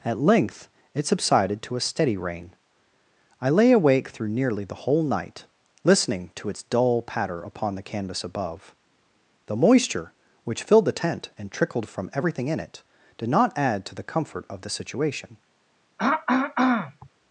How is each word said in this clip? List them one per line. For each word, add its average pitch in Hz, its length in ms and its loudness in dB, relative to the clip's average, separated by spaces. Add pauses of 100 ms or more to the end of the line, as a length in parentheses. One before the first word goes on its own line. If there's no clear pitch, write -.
At 113 140 -2
length 165 500 2 (260)
it 147 120 -4
subsided 107 560 2
to - 140 -8
a 123 60 -4
steady 127 360 0
rain. 87 380 -8 (840)
I 131 100 -2
lay 214 220 6
awake 143 380 4
through 107 200 -6
nearly 110 360 -2
the 95 200 -14
whole 151 180 2
night, 98 420 -4 (380)
listening 110 520 2
to - 140 -8
its - 140 -10
dull 120 380 2
patter 90 420 -6
upon 104 340 -6
the 98 80 -10
canvas 95 400 -8
above. 90 520 -8 (720)
The 110 80 -4
moisture, 135 580 4 (300)
which 117 200 -6
filled 208 220 6
the 135 60 2
tent 131 460 -4
and 101 140 -10
trickled - 380 -2
from 95 240 -8
everything 143 340 -4
in 156 120 -4
it, - 240 -14 (340)
did 113 120 -4
not 165 280 2
add 117 280 0
to - 100 -14
the 101 80 -10
comfort - 460 -6
of 98 120 -12
the 104 80 -12
situation. 123 680 -6 (1900)